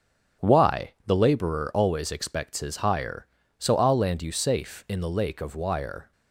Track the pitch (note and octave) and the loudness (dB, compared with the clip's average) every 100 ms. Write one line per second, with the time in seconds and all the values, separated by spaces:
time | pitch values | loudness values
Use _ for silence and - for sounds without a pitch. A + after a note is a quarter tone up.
0 | _ _ _ _ G2 C#3+ A#2 C2 - _ | _ _ _ _ 6 6 6 2 -8 _
1 | - F#2 A2+ D3 F2 D#2 D2 G#2 G#2 D#2+ | 0 4 4 4 0 -2 -2 0 0 0
2 | D2+ D2+ - D#2 D2+ - C#2+ - G#2 E2+ | -4 -6 -6 -6 -6 -8 -8 -2 0 0
3 | A#1+ - - _ _ _ - A#2 B2+ C3 | -4 -10 -16 _ _ _ 0 4 4 4
4 | G2 E2+ D#2+ - C#3+ A2+ - - - F#2+ | 2 0 -4 -4 -2 -2 -4 -16 -8 -4
5 | E2+ F2+ F#2 - D#2 D#2+ F2+ D#2+ B1+ G1+ | -2 -2 -4 -4 -10 -6 -4 -4 -6 -10
6 | - _ _ | -16 _ _